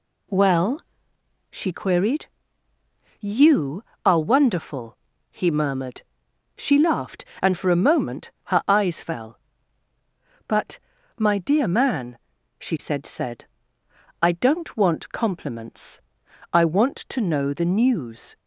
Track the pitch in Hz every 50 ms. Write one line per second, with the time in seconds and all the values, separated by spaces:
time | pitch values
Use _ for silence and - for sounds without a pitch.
0 | _ _ _ _ _ _ 196 185 196 196 180 165 175 214 277 339 _ _ _ _
1 | _ _ _ _ _ _ _ _ _ _ - - - 185 175 - - 196 180 175
2 | 185 220 269 302 - _ _ _ _ _ _ _ _ _ _ _ _ _ _ _
3 | _ _ _ _ - 202 208 233 285 330 294 185 143 135 143 196 - _ _ _
4 | _ 202 175 165 156 165 240 285 294 240 190 165 - - - 131 117 113 _ _
5 | _ _ _ _ _ _ _ - 185 175 151 151 151 143 135 131 131 127 123 -
6 | _ _ _ _ _ _ _ _ _ _ _ - - - 285 285 302 349 262 151
7 | 131 - - - - - - - - 196 185 - - 185 175 175 190 269 339 311
8 | 185 120 123 151 - - _ _ _ - 190 - - - 196 208 208 180 165 -
9 | - - 160 117 110 113 113 _ _ _ _ _ _ _ _ _ _ _ _ _
10 | _ _ _ _ _ _ _ _ _ - 220 208 - - - - _ _ _ _
11 | _ _ _ - 220 208 202 202 180 - 285 311 262 175 170 220 269 269 190 139
12 | 120 123 120 _ _ _ _ _ _ _ _ _ - - - - - - 147 139
13 | 143 - - - 147 120 117 - - _ _ _ _ _ _ _ _ _ _ _
14 | _ _ _ _ - 175 170 _ - 254 311 349 320 - - 226 202 180 160 -
15 | - - - - 240 208 180 - - 147 117 113 113 117 _ - - - - -
16 | _ _ _ _ _ _ _ _ - _ - 170 170 160 156 190 233 269 - -
17 | - _ - 262 220 175 160 143 139 139 143 170 170 175 185 208 240 262 247 175
18 | 127 117 113 - - - - _ _